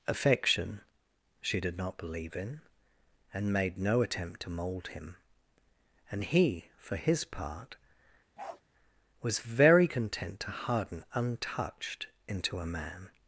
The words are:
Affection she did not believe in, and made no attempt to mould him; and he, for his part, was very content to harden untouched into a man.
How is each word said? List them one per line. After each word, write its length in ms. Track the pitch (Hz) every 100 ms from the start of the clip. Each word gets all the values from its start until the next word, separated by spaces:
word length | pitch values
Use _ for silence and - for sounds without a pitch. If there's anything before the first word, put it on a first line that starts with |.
| -
Affection 720 | 113 143 127 - - 87 101 - _ _ _ _ _
she 180 | - 95
did 180 | 90 85
not 220 | 92 -
believe 380 | 82 82 82 -
in, 260 | 101 151 - _ _ _ _ _ _
and 200 | 95 101
made 240 | 101 95 95
no 240 | 98 120
attempt 380 | 107 - 85 -
to 80 | -
mould 380 | 85 90 92 -
him; 300 | - 80 90 _ _ _ _ _ _ _ _ -
and 140 | 101
he, 420 | 107 165 165 87 - -
for 180 | - 90
his 300 | - 160 -
part, 500 | - 76 78 123 - _ _ _ _ _ - - - _ _ _ _ _ _
was 160 | 120 107
very 480 | 117 117 147 175
content 540 | 175 127 107 - - 98
to 100 | -
harden 540 | 98 - 120 95 82 -
untouched 920 | 123 120 117 - - - - - - - _ -
into 320 | 98 - 90
a 80 | 85
man. 440 | 85 76 92 95 _